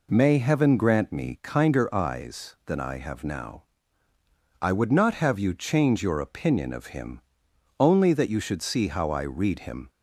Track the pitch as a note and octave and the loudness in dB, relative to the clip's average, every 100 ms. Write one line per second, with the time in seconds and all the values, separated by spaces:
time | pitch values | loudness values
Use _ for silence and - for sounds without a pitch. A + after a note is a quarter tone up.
0 | _ A2 C#3 D3 B2 D3 C#3+ A#2+ A2+ A2 | _ 4 4 4 2 2 4 4 4 2
1 | - - - B2 - D3 D#3 C#3 A#2+ G2+ | 0 -6 -8 -10 -4 0 2 2 0 -2
2 | D#2+ B1+ A#1+ - - _ - D2 C2 C2 | -2 -6 -12 -16 -18 _ -8 -6 -6 -8
3 | C#2+ C2+ D2+ C#2+ A#1 - _ _ _ _ | -10 -8 -8 -8 -10 -16 _ _ _ _
4 | _ _ _ _ _ _ F2+ F#2+ A2+ D3 | _ _ _ _ _ _ -2 0 2 4
5 | A3+ - D3+ G2+ G2 F2 - D#3 C#3+ G#2+ | 2 0 -2 0 -4 -4 -2 2 2 2
6 | G2+ D2+ C#2+ - E3+ A#2 C2 B1 - C#2 | 0 -2 -6 -4 -2 0 -2 -8 -10 -12
7 | A#1+ B1 _ _ _ _ _ _ C#3+ G3 | -12 -14 _ _ _ _ _ _ 4 6
8 | F#3 D3+ A#2+ G#2+ - F#2 - B2+ F#2+ D2+ | 4 2 0 -2 -4 -6 -4 -2 -2 -2
9 | D#2 C#2+ C#2 C2+ G2+ E2 - B1 B1+ _ | -2 -2 -6 -2 -2 -2 -8 -12 -14 _